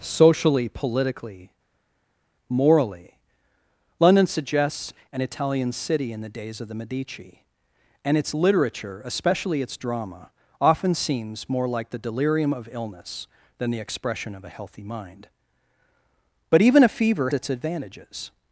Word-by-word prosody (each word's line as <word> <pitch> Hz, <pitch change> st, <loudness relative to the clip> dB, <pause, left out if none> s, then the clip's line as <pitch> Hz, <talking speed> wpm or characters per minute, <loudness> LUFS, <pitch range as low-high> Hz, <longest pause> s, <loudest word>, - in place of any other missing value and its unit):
Socially, 155 Hz, -6 st, +5 dB
politically, 115 Hz, -7 st, -5 dB, 1.0 s
morally, 125 Hz, -, +2 dB, 0.8 s
London 185 Hz, +2 st, +7 dB
suggests 145 Hz, -3 st, -2 dB, 0.2 s
an 130 Hz, -, -6 dB
Italian 130 Hz, -1 st, -3 dB
city 140 Hz, -2 st, -3 dB
in 110 Hz, -, -10 dB
the 110 Hz, -, -10 dB
days 110 Hz, 0 st, -11 dB
of 120 Hz, -, -9 dB
the 110 Hz, -, -11 dB
Medici; 115 Hz, -4 st, -9 dB, 0.6 s
and 145 Hz, +2 st, +2 dB
its 150 Hz, -, -1 dB
literature, 120 Hz, -, 0 dB
especially 170 Hz, +4 st, -1 dB
its 130 Hz, -, -6 dB
drama, 110 Hz, -8 st, -8 dB, 0.3 s
often 175 Hz, +3 st, +4 dB
seems 115 Hz, -8 st, -4 dB
more 125 Hz, -1 st, -1 dB
like 115 Hz, -2 st, -5 dB
the 120 Hz, -, -7 dB
delirium 145 Hz, +6 st, 0 dB
of 120 Hz, -4 st, -12 dB
illness 110 Hz, -7 st, -9 dB, 0.3 s
than 120 Hz, -1 st, -2 dB
the 115 Hz, -, -5 dB
expression 110 Hz, -1 st, -6 dB
of 95 Hz, -, -18 dB
a -, -, -15 dB
healthy 105 Hz, 0 st, -14 dB
mind. 100 Hz, -2 st, -12 dB, 1.2 s
But 160 Hz, -, +7 dB
even 260 Hz, +5 st, +9 dB
a -, -, +7 dB
fever 225 Hz, -, 0 dB
its 140 Hz, 0 st, -2 dB
advantages. 150 Hz, +3 st, -7 dB
125 Hz, 135 wpm, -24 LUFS, 110-155 Hz, 1.2 s, even